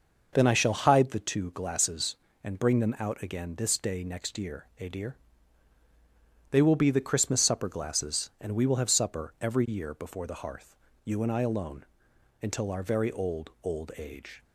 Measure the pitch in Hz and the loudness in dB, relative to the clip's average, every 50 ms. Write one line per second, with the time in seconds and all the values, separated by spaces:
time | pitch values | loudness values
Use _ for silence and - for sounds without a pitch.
0 | _ _ _ _ _ _ - 135 131 123 113 - - 117 104 - - 147 135 139 | _ _ _ _ _ _ 2 4 6 6 6 4 2 2 0 4 6 6 8 8
1 | 131 127 - 107 - - - 107 92 87 - 90 92 90 82 82 - - 85 80 | 6 4 0 -6 -4 -4 -4 -4 -4 -4 -6 -6 -6 -4 0 0 0 -2 -2 -6
2 | - - - _ _ _ _ _ - 107 95 95 120 123 123 120 113 107 - - | -6 -6 -8 _ _ _ _ _ -8 -8 -4 2 4 4 4 4 4 2 0 0
3 | 110 104 - - - 90 92 87 87 87 82 82 113 110 - - - 107 95 90 | -4 -4 -4 -6 -6 -8 -6 -6 -6 -8 -6 -4 -2 -2 -2 -2 -2 -4 -4 -2
4 | 90 90 90 90 - - - 110 101 85 73 - - _ _ - 98 90 90 98 | -4 -6 -8 -8 -8 -8 -6 -6 -6 -6 -8 -10 -14 _ _ -12 -12 -8 -6 -6
5 | 101 120 135 _ _ _ _ _ _ _ _ _ _ _ _ _ _ _ _ _ | -8 -8 -10 _ _ _ _ _ _ _ _ _ _ _ _ _ _ _ _ _
6 | _ _ _ _ _ _ _ _ _ _ - 135 147 156 160 143 151 143 131 135 | _ _ _ _ _ _ _ _ _ _ 4 6 8 6 6 6 4 4 4 2
7 | 131 - - 131 - - 131 123 - - 120 - - 92 - 85 78 78 - - | 0 2 0 0 2 2 2 2 2 2 0 0 -2 -6 -4 -6 -6 -4 -4 -4
8 | 73 73 76 - - - _ _ - 104 104 110 123 131 131 123 123 113 - - | -4 -2 -4 -4 -6 -6 _ _ -8 -4 0 0 2 2 2 0 2 2 2 2
9 | 117 101 - 80 80 - _ _ - 113 113 131 120 120 110 98 80 76 76 _ | 2 0 -2 -8 -10 -10 _ _ -4 0 2 2 0 2 -2 -4 -4 -6 -8 _
10 | - 80 - 90 87 85 82 - - 80 80 - - - _ _ _ _ _ _ | -12 -10 -8 -8 -8 -8 -8 -8 -8 -10 -10 -10 -16 -20 _ _ _ _ _ _
11 | _ 107 104 104 113 117 113 117 123 120 110 107 87 76 71 69 - _ _ _ | _ -4 -2 0 0 0 0 0 0 0 0 -2 -4 -6 -10 -14 -16 _ _ _
12 | _ _ _ _ _ _ _ _ - 107 - - 107 101 92 92 92 92 113 110 | _ _ _ _ _ _ _ _ -6 -6 -4 -4 -4 -4 -4 -6 -2 0 0 0
13 | 110 113 - - 95 90 82 80 78 - _ _ - 90 82 78 80 76 - - | 0 0 -2 -2 -4 -2 -4 -4 -8 -12 _ _ -6 -6 -4 -4 -6 -10 -10 -12
14 | 78 71 71 69 - - - - _ _ | -12 -12 -12 -14 -16 -18 -20 -20 _ _